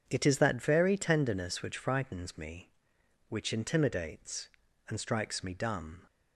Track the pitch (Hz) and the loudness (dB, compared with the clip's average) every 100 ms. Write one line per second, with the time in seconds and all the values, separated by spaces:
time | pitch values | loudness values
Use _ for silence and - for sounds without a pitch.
0 | _ 131 151 139 143 123 - 156 175 101 | _ 2 4 6 4 4 2 4 4 2
1 | - 160 131 95 90 - 101 - - 135 | 2 2 4 0 -4 -6 -6 -6 -2 -2
2 | 131 90 90 - 78 85 - _ _ _ | -2 -6 -8 -8 -10 -12 -16 _ _ _
3 | _ _ _ 110 - 113 110 160 143 92 | _ _ _ -6 -2 -4 0 2 2 0
4 | 80 90 - - - _ _ _ - 110 | -6 -10 -12 -12 -12 _ _ _ -8 -8
5 | - 113 104 - 95 90 113 101 80 80 | -2 -2 -2 -6 -8 -4 -4 -4 -6 -14
6 | - _ _ | -20 _ _